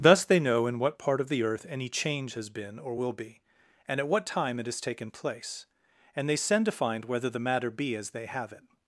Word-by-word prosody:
Thus 180 +6 +11
they 190 -2 +8
know 120 -6 +4
in 120 0 -1
what 145 +4 +1
part 140 -1 +1
of 135 - -4
the 135 -6 +2
earth 110 0 -2
any 130 -3 -5
change 135 -1 -1
has 110 -2 -7
been 105 +1 -10
or 120 -2 -6
will 125 +1 -1
be, 110 -1 -12 0.4
and 135 0 -1
at 140 - +1
what 210 +6 +3
time 125 - -1
it 120 - -5
has 120 - -3
taken 115 -2 -5
place, - - -6 0.5
and 140 +1 -2
they 150 - +4
send 210 +9 +4
to - - +5
find 115 - -1
whether 125 +2 -1
the 125 - -5
matter 125 0 +1
be 120 0 -3
as 105 -1 -7
they 115 -1 -8
have - - -6
it. - - -19
125 Hz, 250 wpm, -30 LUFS, 115-140 Hz, 0.5 s, Thus